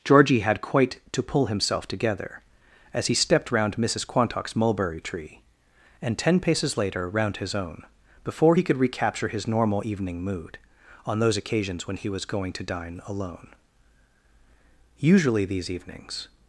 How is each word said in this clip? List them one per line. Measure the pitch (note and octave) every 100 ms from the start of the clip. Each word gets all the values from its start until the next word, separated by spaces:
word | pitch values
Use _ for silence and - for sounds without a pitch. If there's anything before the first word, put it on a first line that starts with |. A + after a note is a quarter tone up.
Georgie | - C#3+ C#3+ B2
had | G#2 G#2
quite | - C#3+ B2+ - _
"to | -
pull | - D3
himself | A#2 G2+ - F#2 -
together," | F#2+ A2+ F#2+ - - _ _ _ _ _
as | B2
he | -
stepped | A#2+ - D#3 -
round | A2+ G#2+ A2
Missus | A2+ -
Quantock's | - C3 A#2 - -
mulberry | A2+ A2+ G#2 F#2 D#2+
tree, | - F2+ D2+ - _ _ _ _ _ _
and | C3 G#2+
ten | E3 F3+
paces | F3 D#3 D3 -
later | G2 F2+ F2+
round | G#2+ G#2+ -
his | G2
own, | G#2 F2 D#2 - _ _ -
before | - - D#3
he | E3+
could | F3+ C3+
recapture | B2+ - A2+ - A2
his | G#2+ G#2
normal | A2+ A2 G2+
evening | A#2 G2 F#2+ F2
mood, | F#2+ F#2 D#2+ - _ _ - -
on | - G#2+
those | A2+ G2+
occasions | - A2+ F#2+ E2+ -
when |
he | F#2+ G#2
was | F#2+
going | - G#2 F#2
to | -
dine | F#2 F2+ E2+ F2+ -
alone. | G2+ F#2 E2 - - _ _ _ _ _ _ _ _ _ _ _ _ _ _
Usually | C#3+ G3 C#3+ A2
these | F#2+ F#2+ F2
evenings | F2 - - - - - _